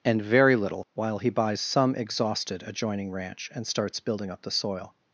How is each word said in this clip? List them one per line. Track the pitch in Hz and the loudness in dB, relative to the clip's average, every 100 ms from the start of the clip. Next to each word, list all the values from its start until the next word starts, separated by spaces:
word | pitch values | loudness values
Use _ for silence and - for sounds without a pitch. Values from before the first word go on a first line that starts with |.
And | 123 113 | 2 2
very | 104 123 135 | 4 6 8
little | 123 98 92 - | 6 2 -4 -8
while | - 110 104 | -4 -2 0
he | 120 | 0
buys | 110 110 104 | 2 0 -2
some | - - 131 | 2 4 4
exhausted | 131 107 - 110 104 - 92 | 2 -4 -2 -2 -2 -4 -8
adjoining | - 98 110 101 98 | -8 -4 -2 -2 -4
ranch | 95 92 95 - | -6 -8 -10 -10
and | 127 113 | -10 -4
starts | - 101 - | -2 -2 -4
building | - 104 98 | -4 -4 -6
up | 90 | -8
the | 104 | -4
soil." | - 107 92 104 _ _ | -4 -2 -6 -10 _ _